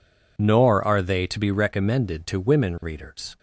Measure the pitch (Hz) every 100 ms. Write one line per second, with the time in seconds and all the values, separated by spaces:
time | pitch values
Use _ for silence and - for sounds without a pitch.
0 | _ _ _ - 104 110 127 101 107 104
1 | 92 95 90 104 101 98 104 101 101 127
2 | 104 80 - 98 98 151 101 85 82 76
3 | 71 - - -